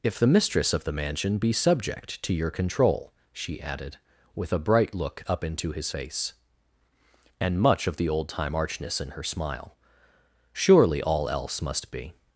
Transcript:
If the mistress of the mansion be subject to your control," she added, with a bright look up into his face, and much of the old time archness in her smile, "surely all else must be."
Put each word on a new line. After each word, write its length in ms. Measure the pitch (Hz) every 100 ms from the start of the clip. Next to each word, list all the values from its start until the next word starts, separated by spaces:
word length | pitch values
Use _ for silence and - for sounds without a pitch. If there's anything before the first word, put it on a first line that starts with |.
If 140 | 113 -
the 100 | 120
mistress 460 | 190 - 85 -
of 100 | 80
the 80 | -
mansion 460 | 76 73 73 98 104
be 160 | 113
subject 680 | 117 170 160 95 - - -
to 100 | -
your 160 | 85 80
control," 640 | - 90 - 120 - - _ _
she 300 | - - 76
added, 360 | 71 67 69 - _ _ _
with 160 | - 90
a 80 | 87
bright 360 | 78 113 110
look 280 | 92 73 - -
up 160 | 90
into 300 | 80 80 85
his 180 | 73 -
face, 480 | 76 67 - - _ _ _ _ _ _ _ _ _ _ _
and 200 | 92 90
much 260 | 127 98 -
of 100 | 80
the 120 | 82
old 200 | 78 80
time 260 | - 76
archness 460 | 78 80 - - -
in 120 | 69
her 100 | -
smile, 520 | 78 - 78 62 - _ _ _ _ _ _ _ _
"surely 480 | - - 185 98 73
all 300 | - 78 67
else 320 | 69 64 -
must 280 | 69 69 -
be." 260 | 65 64 - _